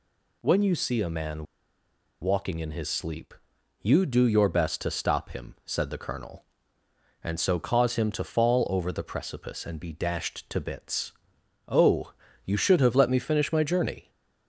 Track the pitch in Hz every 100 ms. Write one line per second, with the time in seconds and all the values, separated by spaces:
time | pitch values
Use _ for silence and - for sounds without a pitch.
0 | _ _ _ _ 120 190 202 175 - 120
1 | 90 82 78 78 78 _ _ _ _ _
2 | _ _ 87 98 - 80 80 80 76 -
3 | 82 80 - - _ _ _ _ 101 156
4 | 175 123 123 107 101 87 78 - - -
5 | - 73 - 62 58 - - - 71 73
6 | - 65 58 - _ _ _ _ _ _
7 | _ _ 82 82 - 90 - 120 120 -
8 | 107 - 92 - 117 123 - 95 87 82
9 | - - - - - - - 80 82 78
10 | 85 85 - - - 92 78 71 - -
11 | - _ _ _ _ _ - 139 170 82
12 | - _ - _ - 104 - 170 127 123
13 | 131 127 - 151 143 156 147 180 110 71
14 | _ _ _ _